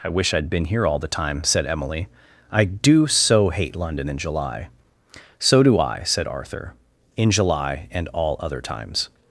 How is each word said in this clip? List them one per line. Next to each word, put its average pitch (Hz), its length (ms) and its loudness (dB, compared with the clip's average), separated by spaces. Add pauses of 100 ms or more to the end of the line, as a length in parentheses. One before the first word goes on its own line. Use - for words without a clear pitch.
"I 87 60 -4
wish 90 240 0
I'd 78 160 0
been 87 160 0
here 101 220 0
all 73 100 0
the 73 100 -6
time," 76 360 -4
said 80 240 0
Emily. 78 400 -4 (440)
"I 107 140 4
do 143 400 4
so 107 440 4
hate 87 260 -4
London 78 340 -6
in 71 80 -6
July." 71 500 -6 (720)
"So - 240 6
do 127 180 6
I," 67 240 -2
said - 240 -2
Arthur, - 460 -10 (440)
"in 113 120 4
July 78 640 0
and 87 180 -4
all 78 300 -2
other 71 220 -6
times." - 480 -6 (220)